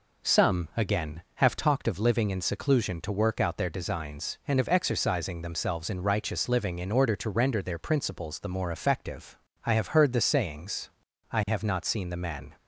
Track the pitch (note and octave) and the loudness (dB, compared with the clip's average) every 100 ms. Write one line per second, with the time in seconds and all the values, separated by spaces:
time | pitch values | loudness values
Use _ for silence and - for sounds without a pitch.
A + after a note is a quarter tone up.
0 | _ _ - - D#3 F2+ E2 - G2 F#2+ | _ _ 0 4 4 4 -2 -2 0 0
1 | D#2 D#2+ - - C3 - D3+ C#3 - F#2+ | -2 -8 -14 2 2 4 0 2 0 2
2 | A#2 A#2 G#2 F#2+ - - - C3 G#2 E2+ | 2 2 0 -2 -2 -2 2 2 2 -4
3 | - G2 A2 - F#2+ - F2+ F2+ F2 F2 | -4 2 2 2 0 0 -4 -2 -4 -4
4 | D2+ D2+ - - - C3+ A#2 F3+ - A2+ | -6 -8 -10 -8 0 0 2 0 2 0
5 | - F2+ E2+ F2 E2+ E2 G2+ E2+ E2 F#2 | 0 0 -2 -4 -6 -4 -2 -2 -2 -2
6 | F#2+ G#2 - F2+ - B2 F#2+ F2 F#2 A#2 | 0 0 -2 -4 0 0 0 -2 0 2
7 | C3+ G#2 A2 G2 C3+ A2+ F2+ E2+ - D#3 | 2 2 0 0 2 0 -2 -6 0 0
8 | - - D#2+ - F#2 F#2 F2+ E2+ C#3 C#3 | 0 -6 -6 -4 -4 -2 -2 0 0 0
9 | - C2+ - - _ _ - A2 G#2 D#3+ | -2 -8 -12 -20 _ _ 0 2 4 4
10 | C#3+ A#2+ - C#3 F2+ D2+ F2+ - - _ | 4 4 2 0 0 -6 -8 -10 -12 _
11 | _ _ _ A2+ G#2 G#2 G#2 F#2 - A2 | _ _ _ -2 0 0 0 -2 -2 -4
12 | F2 F2 F2 D2 C#2 - | -4 -4 -4 -6 -10 -18